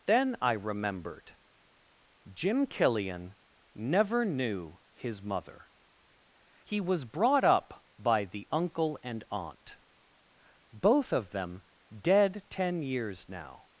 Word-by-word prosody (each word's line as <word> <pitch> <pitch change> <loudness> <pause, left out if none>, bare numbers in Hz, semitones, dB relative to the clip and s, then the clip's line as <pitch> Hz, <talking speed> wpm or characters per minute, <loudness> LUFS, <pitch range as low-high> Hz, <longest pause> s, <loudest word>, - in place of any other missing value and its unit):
Then 250 +4 +4
I 125 -1 +4
remembered. 105 -4 -5 1.0
Jim 215 - +1
Killian 95 - 0 0.4
never 205 - +2
knew 105 - -3
his 115 -5 -8
mother. 100 -1 -7 0.9
He 210 -1 -2
was 180 -6 0
brought 235 - +3
up 370 +1 +4
by 110 -4 +2
the 100 +2 -10
uncle 160 -2 0
and 115 -3 -7
aunt, 95 -6 -8 1.0
both 245 - +4
of 105 -8 0
them 90 -2 -6 0.4
dead 195 - +5
ten 180 -3 -2
years 120 -8 -4
now. - - -13
125 Hz, 110 wpm, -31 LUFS, -, 1.0 s, dead